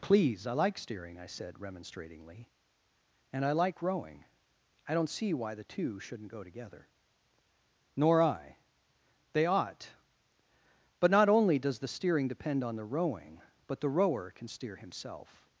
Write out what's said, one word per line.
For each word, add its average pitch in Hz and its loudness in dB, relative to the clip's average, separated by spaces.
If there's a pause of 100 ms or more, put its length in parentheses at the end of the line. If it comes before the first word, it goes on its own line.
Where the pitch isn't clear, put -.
"Please, 131 4
I 120 -2
like 180 0
steering," 87 -10
I 90 -12
said 90 -12
remonstratingly. 85 -12 (800)
"And 135 -2
I 143 2
like 170 0
rowing." 98 -4 (640)
"I 147 -4
don't 165 0
see 208 -2
why 110 -4
the 107 -12
two 120 -4
shouldn't 107 -12
go 107 -10
together." 95 -14 (1040)
"Nor 160 6
I. 95 0 (760)
They 156 4
ought. 165 -2 (1040)
But 175 4
not 202 8
only 208 6
does 131 -2
the 135 -6
steering 160 0
depend 135 -2
on 117 -4
the 110 -6
rowing, 107 -4 (260)
but 135 -6
the 147 0
rower 135 0
can - -12
steer 107 -10
himself." - -14 (120)